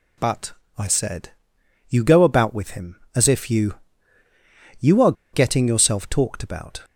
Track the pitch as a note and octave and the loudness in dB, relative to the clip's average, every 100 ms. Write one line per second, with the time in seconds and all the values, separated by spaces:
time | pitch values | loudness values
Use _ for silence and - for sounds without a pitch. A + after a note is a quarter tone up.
0 | _ _ A#2 G#2 - - _ - G2 - | _ _ -4 -4 -10 -18 _ -12 -4 -4
1 | G#2 F2+ - _ _ _ _ _ _ B2 | -4 -10 -14 _ _ _ _ _ _ 0
2 | A2+ E3 E3+ B2+ A2 A2 F#2+ G#2 F2 - | 4 6 6 2 0 -4 -10 -12 -16 -18
3 | - B2+ B2 B2+ - A2+ G#2 - _ _ | -8 -2 0 0 0 -2 -2 -6 _ _
4 | _ _ _ _ _ _ - - C3 G#3 | _ _ _ _ _ _ -20 -2 2 4
5 | A3+ A#2+ _ - B2+ C3+ B2 A2+ - G#2 | 2 0 _ -2 0 0 0 0 0 -2
6 | - - B2+ - - E2 - - - | -4 -2 -2 -6 -12 -12 -14 -18 -20